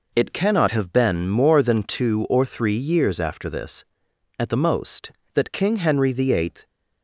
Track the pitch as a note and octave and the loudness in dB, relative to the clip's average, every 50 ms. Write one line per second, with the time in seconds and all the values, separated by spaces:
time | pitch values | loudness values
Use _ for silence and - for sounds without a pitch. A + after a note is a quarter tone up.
0 | _ _ _ A#2 A2 - - - E3 G#3 G#3+ F3 A#2+ F2+ A2 A2+ G2 F2 - B2 | _ _ _ -2 -2 -2 -2 -2 0 2 4 4 2 2 2 0 -2 2 2 2
1 | A#2+ G#2+ F2+ E2+ F2 F#2 G2+ A2+ C3 D#3 D#3+ D3 B2+ A#2+ A2+ A2 G2 - - - | 2 4 2 0 -2 0 0 2 4 4 4 4 4 2 0 0 0 -2 -4 -2
2 | B2 A#2 G#2+ G#2+ G#2+ - A#2+ B2+ C3 - - - A#2+ G#2+ G#2 A2+ C3+ D3+ E3+ E3+ | 0 0 0 -2 0 0 2 0 0 -2 -4 -4 -2 0 0 -2 -2 -2 0 0
3 | C#3 G#2 F2 - E2+ D#2 D2+ - - D#2 D2 C2+ A1 - - - - _ _ _ | 0 0 0 -2 -4 -4 -6 -6 -8 -6 -6 -6 -6 -6 -8 -8 -10 _ _ _
4 | _ _ _ _ _ _ _ - A#2+ - - B2 D#3 E3+ A#2+ D2+ - - - - | _ _ _ _ _ _ _ -6 -4 -2 0 0 2 0 0 0 -2 -6 -8 -8
5 | - - - _ _ _ _ C#3 C3 - - - F#3+ G#3 A3+ G#3 E3+ E3 C#3+ C#3 | -8 -12 -20 _ _ _ _ -2 -2 -2 -2 -2 0 0 0 0 0 2 2 2
6 | C#3 C3+ B2 B2 C3 C3+ A#2 F2 E2 E2+ _ - - _ _ _ _ _ _ _ | 2 0 0 0 0 0 2 0 0 -2 _ -12 -20 _ _ _ _ _ _ _